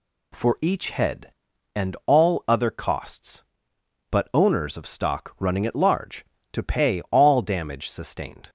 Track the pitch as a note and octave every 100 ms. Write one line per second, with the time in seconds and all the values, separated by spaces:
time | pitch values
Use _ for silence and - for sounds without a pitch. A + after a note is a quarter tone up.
0 | _ _ _ - A#2+ - E3 F#3+ - -
1 | F2+ - - _ _ _ _ G#2 F#2+ F2
2 | - D3 E3+ E3+ - A#2 A#2 - - D2
3 | - - - - _ _ _ _ _ _
4 | _ G2+ - C#3 G3+ A#2+ D2 E2 - -
5 | D#2+ D2 - _ F#2+ F#2 A2 C3 F#3+ -
6 | - - _ _ _ - - - C#3+ F2+
7 | - C3 D3 C3 G#2 F#2 D2+ C#2+ - -
8 | E2 - C#2+ - -